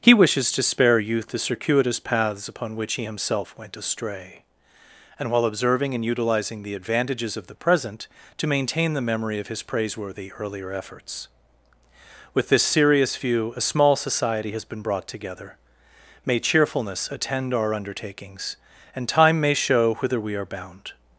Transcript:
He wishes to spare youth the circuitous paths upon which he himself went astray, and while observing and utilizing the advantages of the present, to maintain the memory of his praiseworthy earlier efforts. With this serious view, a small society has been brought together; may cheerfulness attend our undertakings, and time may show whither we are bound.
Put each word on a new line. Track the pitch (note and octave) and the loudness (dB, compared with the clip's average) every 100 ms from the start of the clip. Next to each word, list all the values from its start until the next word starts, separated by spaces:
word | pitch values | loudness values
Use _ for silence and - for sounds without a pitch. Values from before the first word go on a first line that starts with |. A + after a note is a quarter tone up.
He | A#3 | 10
wishes | A#3 E3+ - A#2+ | 10 8 6 -2
to | - | -2
spare | - - B2 A#2 | -2 4 6 6
youth | G#2 A2+ A2 | 2 -2 -2
the | A2+ | -6
circuitous | - C3 - C#3+ B2 A#2 | -4 -4 2 2 2 -2
paths | - A#2 A2 G2+ G2+ | -2 0 0 -2 -10
upon | - A2+ | -10 -8
which | A2 G#2+ | -6 -6
he | - | -4
himself | A2 G#2+ - G#2+ F#2+ - | -6 -8 -2 -2 -4 -12
went | G#2 G#2+ | -16 -12
astray, | - - A2 G2 F#2 - _ _ _ _ - - - - | -8 -6 -6 -8 -12 -20 _ _ _ _ -20 -20 -20 -8
and | B2+ | 0
while | A#2+ | 2
observing | A#2 G#2 B2 B2+ C#3 | 2 0 0 2 0
and | B2 | -2
utilizing | A2+ A#2+ A2+ A2 G#2 A2 | -2 0 0 0 -2 -8
the | G#2 | -8
advantages | G2+ F#2+ A2+ B2 B2 A#2 G#2+ | -8 -2 -2 0 -4 -4 -8
of | - | -12
the | |
present, | A2+ - F3 A#2 A2 - - - - | -4 2 2 0 -10 -18 -20 -20 -6
to | D3+ | -2
maintain | C#3 C3 D#3+ E3 | 0 -2 -2 0
the | D3+ | 0
memory | A#2 A2+ A2 G#2 | -2 -2 -2 -4
of | G2+ | -6
his | A2 | -10
praiseworthy | - A#2+ A2 A2 G2+ F#2+ F#2+ - | -4 -2 -2 -4 -8 -10 -12 -8
earlier | G#2 G2+ F#2+ | -8 -6 -6
efforts. | F#2+ - - - - - _ _ _ _ _ _ _ - - - | -8 -8 -18 -14 -14 -14 _ _ _ _ _ _ _ -20 -20 -2
With | C3+ - | -2 4
this | B2+ | 2
serious | - D#3+ D3 C#3+ C3 - | 4 4 6 6 2 -2
view, | B2+ A#2 A2+ A#2+ | -2 0 -2 -4
a | |
small | - D3 D3 | -4 4 4
society | C#3 C#3 - A#2 A2 G#2+ | 4 -2 -2 0 -2 -4
has | A2 | -6
been | - A2 | -8 -8
brought | G#2+ G2 - | -4 -4 -6
together; | G#2+ G2+ F#2 G2 - _ _ _ _ - - | -12 -10 -12 -14 -18 _ _ _ _ -20 -10
may | - A#2+ | -2 -2
cheerfulness | - D#3+ D3+ C#3+ G#2+ F#2+ - | 2 2 2 0 -4 -6 -8
attend | C3 - C3+ C3 | -6 -4 -4 -2
our | B2 G#2+ | -2 0
undertakings, | G#2+ G2+ G2 G#2 - G2 F#2+ - - _ - - C3 | -2 -6 -10 -10 -12 -16 -12 -12 -12 _ -20 -14 -8
and | B2 | -2
time | - D#3+ D#3+ | 6 6 6
may | D3 | 2
show | C#3+ - B2+ A#2 A2 | 0 2 4 4 2
whither | C3 A#2+ | -2 -2
we | G#2+ | -2
are | G2+ F#2+ | -6 -6
bound. | F#2+ F#2 F#2 - - _ | -10 -12 -14 -16 -16 _